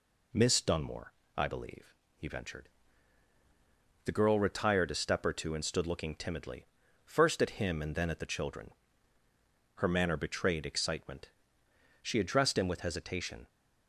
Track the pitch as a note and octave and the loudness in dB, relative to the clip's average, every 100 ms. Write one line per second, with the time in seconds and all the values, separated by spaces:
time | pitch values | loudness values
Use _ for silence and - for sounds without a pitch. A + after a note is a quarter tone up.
0 | _ _ _ G2 A#2+ - - E2 C2 A#1 | _ _ _ 4 6 6 2 0 0 -8
1 | - _ _ - D2 C2 A#1+ - - _ | -12 _ _ -2 -2 -2 -8 -14 -18 _
2 | _ _ D2+ C#2 A1+ - - _ _ _ | _ _ -8 -8 -10 -14 -18 _ _ _
3 | _ _ _ _ _ _ _ _ _ _ | _ _ _ _ _ _ _ _ _ _
4 | - F#2 G#2+ G#2+ G2 - G#2+ G2 E2 F2+ | -4 2 4 6 2 2 2 4 2 -2
5 | - F2+ E2+ - E2 D#2 - - E2+ F2 | 0 0 0 -2 -4 -4 -2 -2 -2 -4
6 | D#2+ D2+ - D#2 C2+ B1+ - _ _ _ | -6 -6 -6 -6 -8 -12 -14 _ _ _
7 | _ - D#3+ - B2 - G2 D#2+ D2+ D#2 | _ 4 4 4 -2 0 -2 0 -2 -2
8 | E2+ D#2 - - D2 - - _ _ _ | -2 -2 -6 -4 -4 -6 -16 _ _ _
9 | _ _ _ _ _ _ _ - F#2+ F2+ | _ _ _ _ _ _ _ -2 2 2
10 | F2 D#2 D#2+ - G2 D#2+ C#2+ - - D#2+ | 2 0 -4 0 0 0 -4 -4 -2 -4
11 | - C#2 - _ _ _ _ _ _ _ | -8 -16 -16 _ _ _ _ _ _ _
12 | - A#2 F#2+ C#3 C3+ - F#2 F2 F2 E2+ | -2 0 2 2 2 2 0 -2 -4 -6
13 | - F#2 - A1+ - _ _ _ | -6 -6 -6 -12 -20 _ _ _